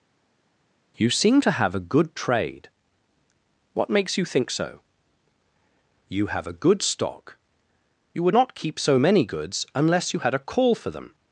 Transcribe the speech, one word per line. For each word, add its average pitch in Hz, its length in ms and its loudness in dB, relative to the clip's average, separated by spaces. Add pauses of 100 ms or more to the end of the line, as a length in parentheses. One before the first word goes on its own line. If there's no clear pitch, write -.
(960)
"You 113 120 2
seem 240 320 4
to 233 100 2
have 104 240 0
a 92 100 -4
good 160 300 0
trade." 82 540 -4 (1040)
"What 104 160 -2
makes 202 280 0
you 190 60 0
think 135 260 0
so?" 71 300 -8 (1300)
"You 98 200 -2
have 90 200 -6
a 87 60 -10
good 175 280 2
stock. - 560 -6 (760)
You 165 100 -6
would 180 140 4
not 247 240 2
keep - 240 -8
so 139 180 4
many 151 300 4
goods 80 480 -8
unless 165 400 0
you 165 60 -4
had 127 140 -2
a 131 60 -4
call 247 360 0
for - 140 -10
them." 65 240 -14 (180)